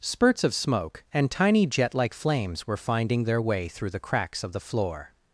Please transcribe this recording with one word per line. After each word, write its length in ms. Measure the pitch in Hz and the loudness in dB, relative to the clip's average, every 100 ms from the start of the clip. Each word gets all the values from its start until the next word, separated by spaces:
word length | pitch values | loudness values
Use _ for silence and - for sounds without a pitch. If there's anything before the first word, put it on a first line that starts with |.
Spurts 400 | - - 247 240 | -8 2 2 4
of 120 | 147 | 0
smoke 480 | - - 113 80 - _ | 0 0 -2 -2 -12 _
and 160 | 147 139 | 0 0
tiny 380 | - 196 220 175 | 2 4 4 4
jet 260 | - 123 | 2 0
like 220 | 131 120 | 0 -2
flames 520 | - 156 143 95 85 - | 0 0 0 -2 -6 -4
were 120 | 104 | -4
finding 480 | - 117 113 120 113 | 0 0 2 2 2
their 160 | 117 | 2
way 260 | 113 101 87 | 2 0 -2
through 220 | - 101 | -6 -6
the 100 | 92 | -6
cracks 440 | - 123 95 - | -2 -2 -2 -6
of 100 | 98 | -6
the 60 | 98 | -8
floor. 520 | - 120 95 76 71 _ _ | -4 -2 -2 -4 -14 _ _